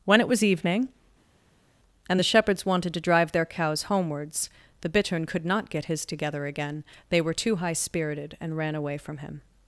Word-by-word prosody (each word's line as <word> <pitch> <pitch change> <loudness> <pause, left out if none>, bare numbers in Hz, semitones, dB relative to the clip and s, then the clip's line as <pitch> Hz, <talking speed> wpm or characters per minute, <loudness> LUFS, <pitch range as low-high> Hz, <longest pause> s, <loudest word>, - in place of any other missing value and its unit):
When 210 +3 +9
it 240 - +3
was 245 -3 +3
evening, 195 +5 +2 1.2
and 180 +1 +3
the 180 - +4
shepherds 210 -2 +5
wanted 180 -2 +1
to 175 - -2
drive 170 -1 +4
their 165 -2 +2
cows 155 -2 -1
homewards, 155 -7 -2 0.3
the 175 - -3
bittern 180 -4 +1
could 165 +1 -4
not 195 +4 0
get 155 -3 -4
his 155 -2 -3
together 150 -2 -5
again; 145 +1 -6 0.2
they 170 -1 +4
were 165 0 -1
too 220 +6 0
high 175 -1 -2
spirited, 150 -2 -3
and 160 -1 -6
ran 155 -1 -2
away 145 -1 -4
from 150 0 -11
him. 150 0 -13
165 Hz, 190 wpm, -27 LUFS, 150-185 Hz, 1.2 s, When